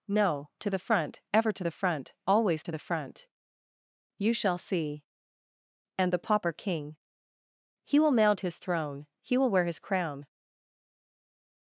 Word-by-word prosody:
"No; 190 -9 +1
to 205 - -2
the 190 - 0
front, 165 -4 0
ever 220 +1 +4
to 195 -2 -6
the 170 -1 -1
front, 160 -7 -2
always 195 -5 +3
to 170 - -5
the 160 -2 -4
front! - - -6 0.9
You 220 +3 +2
shall 195 -6 +2
see." 150 -5 -4 0.9
"And 185 -1 +2
the 180 - +1
pauper 210 -3 +1
King?" 155 -3 -5 0.9
"He 290 - +3
will 305 0 +6
mount 215 -5 +5
his 180 -3 -4
throne, 150 -5 -4
he 250 - 0
will 265 -1 +4
wear 185 -4 +4
his 170 -1 -3
crown." 160 -8 -3
180 Hz, 150 wpm, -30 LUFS, 155-210 Hz, 0.9 s, will